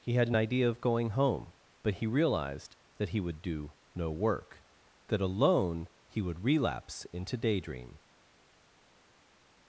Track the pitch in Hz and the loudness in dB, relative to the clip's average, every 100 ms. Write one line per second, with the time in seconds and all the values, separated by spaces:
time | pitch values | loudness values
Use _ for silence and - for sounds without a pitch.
0 | - 120 120 113 110 123 120 113 123 117 | 2 2 4 4 2 4 2 2 0 2
1 | 117 104 139 78 57 - _ _ 110 92 | 0 2 2 2 -6 -18 _ _ -2 0
2 | 110 131 160 92 69 69 - - _ - | 0 2 2 2 -2 -6 -12 -20 _ -6
3 | 101 104 87 78 90 78 76 - _ 90 | -2 0 -2 -4 -4 -4 -6 -14 _ -4
4 | 82 78 110 95 - - - _ _ _ | -4 0 0 0 -4 -20 -20 _ _ _
5 | - 104 92 95 147 165 92 82 80 - | -4 -2 0 2 4 4 2 -2 -8 -14
6 | _ 113 92 82 110 151 101 62 - - | _ -4 -4 -2 0 2 0 -4 -10 -14
7 | - 90 92 117 113 101 82 65 62 - | -10 -10 -6 -2 0 0 -2 -10 -12 -18
8 | _ _ _ _ _ _ _ _ _ _ | _ _ _ _ _ _ _ _ _ _
9 | _ _ _ _ _ _ | _ _ _ _ _ _